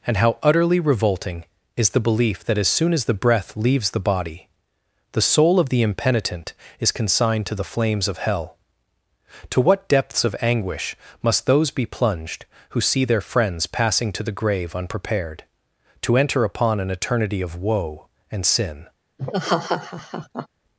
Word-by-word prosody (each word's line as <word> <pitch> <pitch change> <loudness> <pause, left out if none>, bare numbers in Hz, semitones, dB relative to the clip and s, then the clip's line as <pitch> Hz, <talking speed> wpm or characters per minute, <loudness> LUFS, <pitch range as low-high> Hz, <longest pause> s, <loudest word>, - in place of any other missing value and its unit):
And 120 -4 0
how 115 +3 +3
utterly 170 +3 +4
revolting 100 - -1 0.3
is 115 -4 +4
the - - +2
belief 110 -2 0
that 110 - 0
as 100 -2 +2
soon 165 +1 +3
as 155 -8 0
the 115 - +1
breath 115 0 +1
leaves 120 -1 +1
the - - -2
body, 90 -3 -3 0.6
the - - -1
soul 170 +5 +5
of 165 - +1
the 125 -2 +2
impenitent 105 -5 -1 0.3
is - - +4
consigned 110 0 +1
to 110 - -5
the 100 -1 -5
flames 110 -3 -1
of - - -5
hell! - - -3 1.0
To - - +3
what 195 +6 +3
depths 135 -2 +2
of 115 -4 -1
anguish 115 -5 -2 0.3
must - - +1
those 145 +3 +4
be 130 - -2
plunged 95 -10 -3 0.2
who - - -2
see 135 - +3
their 115 -4 +1
friends 95 -7 0
passing 110 0 0
to 110 - -5
the 110 - -4
grave 100 -5 -3
unprepared, 90 -2 -5 0.6
to 120 - +3
enter 135 -3 +2
upon 110 0 0
an 95 0 -4
eternity 105 +1 -2
of 85 -2 -7
woe 90 -6 -3 0.2
and 95 -4 -5
sin! 85 -6 +1
110 Hz, 160 wpm, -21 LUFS, 95-120 Hz, 1.0 s, soul